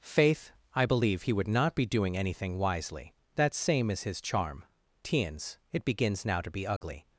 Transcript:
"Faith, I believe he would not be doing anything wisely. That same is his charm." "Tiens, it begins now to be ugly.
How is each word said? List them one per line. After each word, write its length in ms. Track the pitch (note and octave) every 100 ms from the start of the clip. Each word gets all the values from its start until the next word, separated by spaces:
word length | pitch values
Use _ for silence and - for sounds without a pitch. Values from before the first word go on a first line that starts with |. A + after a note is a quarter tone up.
"Faith, 500 | - - D3+ D#3 - - _
I 120 | C3
believe 400 | B2+ B2 A2+ F#2
he 80 | -
would 160 | G2+ G2
not 280 | A2+ D#3 -
be 100 | A#2+
doing 320 | A2+ F#2+ F#2
anything 400 | F#2+ F2 F#2+ F#2
wisely. 560 | F#2+ F2 - D2+ B1 _ _ -
That 180 | D3
same 360 | - - C#3+ A2+
is 140 | F#2+
his 180 | G#2+ F#2
charm." 420 | - G#2+ E2 C#2+ - _ _ _
"Tiens, 540 | - D3+ F2 D#2 - - _
it 120 | E3
begins 420 | - A2+ A#2 G2 G#2+
now 160 | F2
to 80 | F2
be 160 | F#2+ F#2+
ugly. 400 | G2+ E2 D2+ _